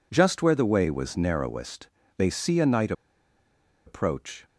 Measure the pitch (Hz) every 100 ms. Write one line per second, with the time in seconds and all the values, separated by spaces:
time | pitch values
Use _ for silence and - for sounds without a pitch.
0 | _ - 185 - 170 147 110 104 85 67
1 | 65 - 87 80 64 58 60 - - _
2 | _ - 95 - - 170 147 120 107 95
3 | _ _ _ _ _ _ _ _ - -
4 | 92 67 - - _